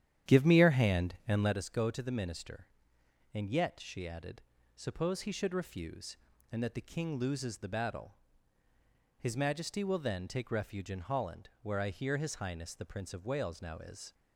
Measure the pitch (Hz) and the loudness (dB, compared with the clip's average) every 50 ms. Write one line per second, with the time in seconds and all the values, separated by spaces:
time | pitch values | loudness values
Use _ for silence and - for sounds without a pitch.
0 | _ _ _ _ _ - 131 135 135 165 170 165 170 170 139 127 117 101 92 87 | _ _ _ _ _ 8 8 8 10 10 10 10 10 10 8 6 6 6 6 4
1 | 87 87 - - - - 104 104 101 104 101 98 90 - - 120 113 113 117 - | 2 0 -4 -6 0 2 2 4 4 4 2 0 -4 -4 -2 0 0 0 0 -2
2 | 120 127 127 117 95 87 80 - - - 107 - - _ _ _ _ _ _ _ | -4 -4 -2 -2 -2 -4 -6 -8 -10 -12 -14 -16 -16 _ _ _ _ _ _ _
3 | _ _ _ _ _ _ - 107 104 98 117 160 175 - - - - - - - | _ _ _ _ _ _ -6 -4 -4 0 0 0 0 0 -4 -10 -14 -12 -8 -8
4 | 90 82 85 82 80 90 110 - - _ _ _ _ _ _ - - 131 - - | -6 -6 -6 -6 -8 -10 -12 -14 -18 _ _ _ _ _ _ -8 -8 -8 -4 -2
5 | 160 175 190 - - 208 180 - 208 190 180 185 170 - - 98 82 80 - - | -2 -2 -2 -4 -6 -8 -4 -2 -4 -2 -2 -4 -6 -6 -8 -8 -8 -8 -10 -12
6 | - - - _ _ _ _ _ _ _ - 113 120 117 - 127 - - - 170 | -14 -14 -16 _ _ _ _ _ _ _ -4 -4 -4 -2 -4 -8 -12 -8 -8 -6
7 | 165 165 151 127 123 131 143 131 131 123 104 - - 95 95 110 117 110 - 78 | -4 -4 -2 -2 -2 -2 -2 -2 -4 -8 -8 -8 -8 -6 -4 -4 -4 -4 -6 -8
8 | - - - _ _ _ _ _ _ _ _ _ _ _ _ _ _ _ _ _ | -12 -14 -20 _ _ _ _ _ _ _ _ _ _ _ _ _ _ _ _ _
9 | _ _ _ _ - 123 107 131 143 143 151 156 165 - - 208 202 190 190 175 | _ _ _ _ -6 -4 -2 0 0 0 0 -2 -6 -6 -4 -4 -2 0 -2 0
10 | 143 120 98 90 90 90 - 131 123 - 120 107 101 - - 98 92 - 95 92 | 0 -2 -2 -2 -6 -4 -4 -6 -4 -2 -2 -2 -2 -2 -6 -8 -6 -6 -6 -8
11 | 85 - 135 131 110 87 85 - - - _ _ - 107 104 98 101 101 95 - | -4 -2 -2 -2 -2 -4 -8 -12 -18 -20 _ _ -6 -2 0 0 0 -2 -2 -4
12 | 131 135 143 143 156 147 - - 101 92 87 82 82 - - - 104 - - 104 | -2 -2 -2 -2 -2 -4 -4 -6 -6 -6 -4 -6 -8 -10 -10 -12 -12 -10 -8 -8
13 | 95 - - 90 90 113 139 147 120 87 80 - 92 82 80 85 85 87 - - | -8 -8 -10 -10 -6 -4 -2 -2 -2 -4 -6 -6 -10 -10 -10 -10 -12 -14 -14 -14
14 | - - _ _ _ _ _ | -16 -16 _ _ _ _ _